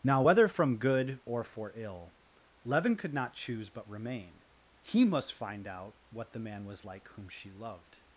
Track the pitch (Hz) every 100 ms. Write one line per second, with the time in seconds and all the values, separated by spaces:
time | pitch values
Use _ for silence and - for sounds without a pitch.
0 | 135 135 135 196 214 - 151 113 127 131
1 | 131 131 - 120 113 - 107 107 110 90
2 | 85 - _ _ _ _ 120 139 214 220
3 | 165 143 123 - - 113 104 - 101 107
4 | 117 127 90 - - _ _ _ - 220
5 | 240 156 - - 107 104 101 92 98 -
6 | _ 113 113 117 113 104 101 101 104 95
7 | - - 98 - 98 98 113 92 - -
8 | -